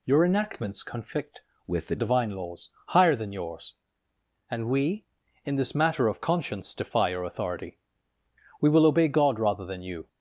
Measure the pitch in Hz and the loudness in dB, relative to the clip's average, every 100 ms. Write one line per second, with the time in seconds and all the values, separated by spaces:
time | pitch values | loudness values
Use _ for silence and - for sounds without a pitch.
0 | - 143 175 196 214 - 104 98 - 120 | 4 4 4 2 -2 -6 -6 -6 -8 -8
1 | - 151 - - _ _ - 85 - 82 | -4 -6 -6 -18 _ _ -4 -4 -2 -4
2 | 110 123 113 98 87 87 - _ - 170 | 0 0 0 -6 -8 -8 -12 _ 0 4
3 | 180 127 104 98 85 82 - _ _ _ | 4 2 -2 -4 -6 -8 -14 _ _ _
4 | _ _ _ _ _ 117 113 135 143 214 | _ _ _ _ _ -4 0 0 0 -2
5 | _ _ _ _ - 139 131 147 160 - | _ _ _ _ -4 -2 0 0 0 2
6 | 117 98 - 175 - 101 - - - 117 | 0 0 0 -2 -2 -6 -6 -6 -2 0
7 | 95 90 90 - 95 87 85 _ _ _ | 0 -2 -6 -4 -4 -4 -8 _ _ _
8 | _ _ _ _ _ _ 151 156 156 151 | _ _ _ _ _ _ 4 6 6 4
9 | 160 151 143 110 110 98 90 92 92 85 | 2 4 2 2 0 0 -6 -8 -6 -8
10 | - _ | -10 _